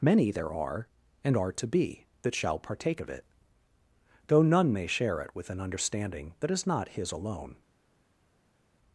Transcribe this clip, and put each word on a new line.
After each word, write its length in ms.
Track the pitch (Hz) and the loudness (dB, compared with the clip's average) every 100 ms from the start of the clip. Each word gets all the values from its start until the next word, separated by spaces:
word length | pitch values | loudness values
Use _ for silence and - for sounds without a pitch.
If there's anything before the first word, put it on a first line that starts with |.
Many 300 | 143 214 110 | 6 6 4
there 200 | 90 80 | 0 -4
are, 360 | 80 69 82 113 _ _ _ | -4 -4 -4 -8 _ _ _
And 140 | 143 120 | 0 2
are 140 | 92 | 0
to 140 | - 120 | -4 -2
be, 400 | 180 147 - _ _ | 0 0 -6 _ _
that 120 | 123 | -4
shall 220 | - 82 80 | -2 -2 -2
partake 440 | - 107 160 160 | -4 -4 -4 -4
of 100 | 73 | -8
it, 160 | 65 _ _ _ _ _ _ _ _ _ _ - | -12 _ _ _ _ _ _ _ _ _ _ 4
Though 140 | 151 | 6
none 300 | 160 175 170 | 8 6 4
may 160 | 101 85 | 2 -2
share 320 | - 120 80 | 0 0 -2
it 100 | 69 | -4
with 160 | - - | -10 -8
an 100 | 92 | -6
understanding 760 | 95 92 - 107 104 71 76 - | -6 -4 -4 -4 -6 -8 -12 -8
That 120 | 156 | -4
is 140 | 185 190 | -2 0
not 240 | 147 - | -2 -4
his 220 | - 90 | -6 -6
alone. 440 | - 104 95 73 - _ _ _ _ _ _ _ _ _ _ _ _ _ | -6 -6 -6 -10 -16 _ _ _ _ _ _ _ _ _ _ _ _ _